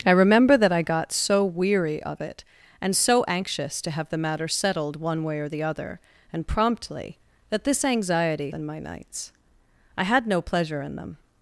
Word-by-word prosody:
I 185 Hz, -, +7 dB
remember 220 Hz, +9 st, +8 dB
that 205 Hz, -5 st, +4 dB
I 170 Hz, -1 st, +2 dB
got 160 Hz, 0 st, -2 dB
so 200 Hz, -1 st, +3 dB
weary 180 Hz, -3 st, 0 dB
of -, -, -9 dB
it -, -, -10 dB, 0.4 s
and 190 Hz, +1 st, -1 dB
so 245 Hz, +5 st, +5 dB
anxious 175 Hz, -6 st, -3 dB
to 175 Hz, -, -4 dB
have 160 Hz, 0 st, -6 dB
the 165 Hz, -, -4 dB
matter 160 Hz, 0 st, -3 dB
settled 155 Hz, -4 st, -1 dB
one 160 Hz, 0 st, -3 dB
way 155 Hz, -1 st, -4 dB
or 150 Hz, 0 st, -5 dB
the 155 Hz, +1 st, -7 dB
other, 155 Hz, +2 st, -6 dB, 0.3 s
and 165 Hz, -2 st, -6 dB
promptly, 225 Hz, +1 st, -2 dB, 0.3 s
that 215 Hz, -1 st, -2 dB
this 280 Hz, 0 st, +1 dB
anxiety 170 Hz, -, 0 dB
and 155 Hz, -, -8 dB
my 150 Hz, +1 st, -9 dB
nights. -, -, -11 dB, 0.7 s
I 190 Hz, -, +1 dB
had 240 Hz, +5 st, +3 dB
no 190 Hz, -5 st, +1 dB
pleasure 165 Hz, -4 st, -3 dB
in 140 Hz, -, -9 dB
them. 155 Hz, -, -13 dB
170 Hz, 190 wpm, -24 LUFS, 155-200 Hz, 0.7 s, remember